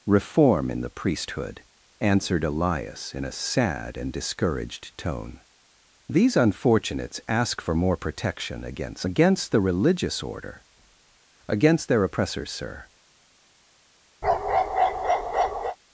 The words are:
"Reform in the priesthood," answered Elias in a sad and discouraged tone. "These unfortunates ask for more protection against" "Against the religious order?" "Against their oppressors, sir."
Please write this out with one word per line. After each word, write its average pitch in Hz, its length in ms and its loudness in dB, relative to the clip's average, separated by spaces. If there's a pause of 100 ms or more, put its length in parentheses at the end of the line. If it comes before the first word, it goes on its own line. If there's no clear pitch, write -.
"Reform 101 640 4
in 60 100 -4
the 62 80 -6
priesthood," - 720 -4 (360)
answered 98 440 2
Elias 76 680 -2
in 67 120 -6
a 64 60 -6
sad 67 680 -2
and 64 160 -6
discouraged - 840 -4
tone. 60 440 -6 (680)
"These 208 300 2
unfortunates 107 880 2
ask 117 340 -2
for 82 140 -2
more 87 220 2
protection - 680 -6
against" 65 420 -8
"Against 156 480 2
the 113 100 4
religious 95 600 0
order?" - 420 -10 (840)
"Against 151 400 4
their 113 160 4
oppressors, - 480 -2
sir." - 380 -12 (3000)